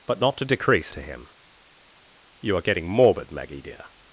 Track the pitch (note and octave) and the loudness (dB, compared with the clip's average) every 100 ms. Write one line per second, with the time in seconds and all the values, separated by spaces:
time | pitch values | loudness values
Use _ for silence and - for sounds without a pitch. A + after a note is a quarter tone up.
0 | - A2 B2 - C3+ C3 - G#2 - D2+ | -4 2 2 0 -2 0 2 2 0 -12
1 | C#2+ B1+ B1 - - - - - - - | -12 -14 -16 -20 -20 -20 -20 -20 -20 -20
2 | - - - - G#2 F#2 F#2 F2+ E2+ G#2+ | -20 -20 -20 -10 -2 0 0 -2 -2 4
3 | B2 F2+ C2 D#2 C#2 C#2+ - - - - | 6 4 -6 -12 -12 -14 -16 -18 -20 -20
4 | - | -20